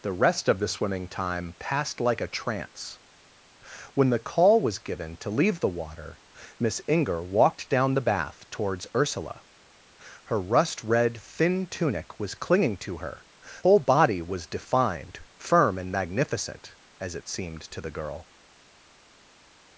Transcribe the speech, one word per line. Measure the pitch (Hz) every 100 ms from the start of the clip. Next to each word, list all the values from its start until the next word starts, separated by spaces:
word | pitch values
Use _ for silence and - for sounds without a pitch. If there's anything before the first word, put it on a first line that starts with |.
The | 104
rest | 92 139 180 -
of | 95
the | 101
swimming | - 101 95 90
time | - 92 90 87 87
passed | - 139 147 -
like | 120 117
a | 101
trance. | - - 104 - - - - - - - - _ - - - -
When | - 131
the | 117
call | - - 180 226
was | 135 98
given | - 85 82 82
to | 107
leave | 110 196 175
the | 107
water, | 87 78 78 78 - _ - - -
Miss | 117 - -
Inger | 165 131 85
walked | 90 98 147 - -
down | 127 135
the | 135
bath | 117 98 73 - -
towards | - 101 92 -
Ursula. | 120 143 - 78 - - - - _ _ - - -
Her | - 110
rust | 90 120 170 -
red, | 110 117 120 117
thin | - - 165 185 180
tunic | - 160 90 - -
was | 101
clinging | - - 185 147 98
to | - 82
her, | 78 - - _ - -
whole | 180 208
body | 131 135 151 92
was | 85 92 85
defined, | 95 - 131 120 82 - - - _
firm | - 170 127 92
and | 92
magnificent, | 95 90 98 151 113 - - - - _ _
as | 95
it | 80 -
seemed | - 87 80
to | - -
the | 82
girl. | 76 76 76 - _ _ _ _ _ _ - _ - - _ _ - -